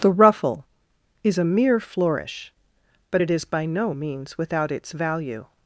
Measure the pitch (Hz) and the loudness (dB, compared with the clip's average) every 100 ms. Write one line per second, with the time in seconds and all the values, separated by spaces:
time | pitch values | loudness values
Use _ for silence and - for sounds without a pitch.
0 | 196 185 214 208 139 117 - _ _ _ | 4 6 6 6 -4 -4 -12 _ _ _
1 | _ _ 214 180 170 196 262 233 - - | _ _ 0 2 2 2 2 2 -2 -2
2 | 175 147 73 - - _ _ _ _ _ | 0 0 -6 -14 -16 _ _ _ _ _
3 | _ 185 170 165 - 160 160 170 226 139 | _ 0 2 0 -2 -4 -2 -2 -2 -4
4 | 151 135 139 - 165 165 151 143 - 156 | -6 -8 -10 -8 -4 -2 -2 -4 -8 -6
5 | 165 160 143 110 101 _ | -4 -4 -6 -10 -12 _